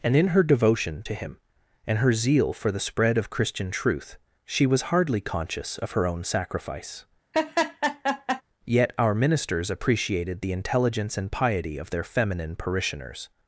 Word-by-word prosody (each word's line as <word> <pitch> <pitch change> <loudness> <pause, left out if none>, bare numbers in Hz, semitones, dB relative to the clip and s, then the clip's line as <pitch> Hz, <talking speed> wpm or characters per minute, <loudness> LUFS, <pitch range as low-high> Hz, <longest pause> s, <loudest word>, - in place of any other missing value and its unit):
And 120 +3 +3
in 170 +6 +6
her 190 +2 +6
devotion 110 - +3
to - - -6
him, - - -9 0.5
and 110 0 0
her 125 0 +5
zeal 130 +6 +3
for 110 -2 -1
the 100 - -5
spread 115 +3 +2
of 110 -2 0
Christian 100 -4 -2
truth, - - -2 0.3
she 140 - +2
was 135 +4 +2
hardly 165 - +3
conscious - - -5
of - - -6
her 90 - +1
own 85 -1 -4
sacrifice. - - -5 1.6
Yet 120 0 +3
our 110 -4 +3
ministers 115 - +1
appreciated 95 -7 -1
the 95 -1 -3
intelligence 110 +2 0
and 100 0 -4
piety 90 - -1
of - - -10
their 85 -1 -2
feminine 90 -9 -2
parishioners. 90 -9 -4
110 Hz, 155 wpm, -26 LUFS, 90-125 Hz, 1.6 s, in